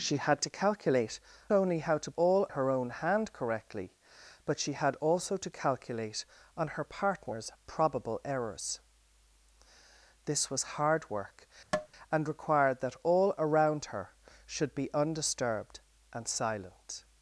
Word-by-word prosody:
She 145 - +2
had 145 +1 +3
to 155 - +2
calculate 145 - +1 0.3
only 190 -4 +5
how 155 0 +2
to 150 - -6
all 185 +4 +5
her 135 -1 0
own 130 -2 +1
hand 195 - +1
correctly, 110 -6 -5 0.5
but 155 -1 -1
she 150 - 0
had 140 -1 +1
also 175 +6 +2
to 185 - -7
calculate 120 -8 -3 0.3
on - - 0
her - - -4
partner's 155 - -3 0.2
probable 130 -8 0
errors. 125 -7 -3 1.5
This 150 0 +2
was 135 -1 +1
hard 155 -2 +1
work, 100 -2 -8 0.6
and 155 -1 +2
required 145 -4 +3
that 130 -1 -4
all 185 +4 +5
around 155 -2 +4
her - - -9 0.3
should - - -2
be 140 -1 -4
undisturbed 145 -7 0 0.3
and 120 -2 -8
silent. 105 -6 -3
145 Hz, 130 wpm, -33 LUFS, 125-160 Hz, 1.5 s, only